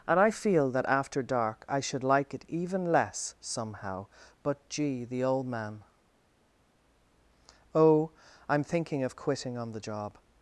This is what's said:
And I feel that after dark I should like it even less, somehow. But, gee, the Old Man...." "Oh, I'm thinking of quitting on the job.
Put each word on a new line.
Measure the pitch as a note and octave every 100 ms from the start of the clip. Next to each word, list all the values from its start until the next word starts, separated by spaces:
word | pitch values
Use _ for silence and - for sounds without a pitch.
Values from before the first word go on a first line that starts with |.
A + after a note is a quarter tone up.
| -
And | E3+
I | G#3+
feel | G#3+ G#3+ E3+ C3+
that | B2+ B2+
after | C3+ C3+ C#3+
dark | A#2+ B2+ A2 A2+ -
I | C#3
should | - C#3
like | C3 C#3 C#3
it | C3+ -
even | E3 F3 F#3+ F3
less, | D#3 G#2 - - -
somehow. | - - A2 G#2 G2+ F#2+ G2+ - - _
But, | D3 C#3+ _
gee, | - D3 B2+
the | A#2+ B2+
Old | C3 C3 B2+
Man...." | A#2+ G#2+ G#2+ - _ _ _ _ _ _ _ _ _ _ _ _ _ _ _ - _ _
"Oh, | D#3 D#3+ D#3 D#3+ _ - - -
I'm | D3
thinking | C#3 E3+ D#3 C#3+
of | B2+ -
quitting | - C3+ C3 A#2+
on | A#2
the | A2
job. | A2 G#2+ G#2 - _ _